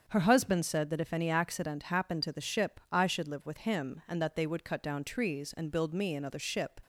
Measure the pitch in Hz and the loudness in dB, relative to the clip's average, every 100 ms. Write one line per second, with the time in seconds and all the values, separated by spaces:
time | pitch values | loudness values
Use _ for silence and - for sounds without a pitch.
0 | _ 214 170 254 - 180 160 160 151 160 | _ 4 8 6 6 2 2 0 0 -2
1 | 156 165 165 160 170 - 160 147 - 180 | 0 0 2 2 2 -2 -4 -4 -2 -2
2 | - 165 156 151 - - 196 - _ 180 | 0 -2 -2 -4 -2 0 0 -2 _ 2
3 | 185 185 151 147 - 151 220 196 135 156 | 2 2 -4 -6 -8 -6 -2 0 -2 -8
4 | - 170 156 - 156 165 - 165 151 143 | -6 -2 0 0 -2 -2 -4 -6 -4 -4
5 | 143 - 220 143 147 - 160 160 160 175 | -4 -2 -2 -2 -8 -6 -2 0 0 -2
6 | 202 143 139 147 - 214 143 - | -2 -4 -6 -6 -4 -4 -4 -8